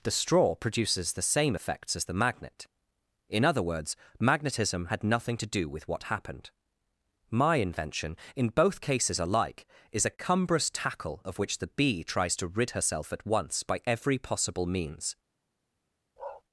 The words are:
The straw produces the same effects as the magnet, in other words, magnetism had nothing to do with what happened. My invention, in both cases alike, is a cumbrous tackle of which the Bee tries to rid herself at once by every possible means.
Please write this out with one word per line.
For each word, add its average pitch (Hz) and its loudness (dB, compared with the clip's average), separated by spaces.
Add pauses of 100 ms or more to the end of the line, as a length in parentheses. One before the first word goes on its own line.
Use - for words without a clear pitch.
The 107 0
straw 139 4
produces 104 0
the - -4
same 143 2
effects - -4
as - -2
the 90 -4
magnet, - -2 (640)
in 110 2
other 143 4
words, 82 -2 (260)
magnetism 120 2
had 107 -2
nothing 117 0
to 110 -4
do 92 0
with 73 -8
what 85 -4
happened. - -10 (800)
My 147 4
invention, 82 -2 (180)
in 123 2
both 180 4
cases 120 0
alike, 90 0 (280)
is 104 0
a - 2
cumbrous 180 2
tackle - -4
of 92 -6
which 101 0
the 90 -6
Bee 117 2
tries 90 0
to 92 -2
rid 110 0
herself 85 -2
at - -12
once 98 0
by 92 0
every 127 2
possible - -2
means. 87 -2 (1400)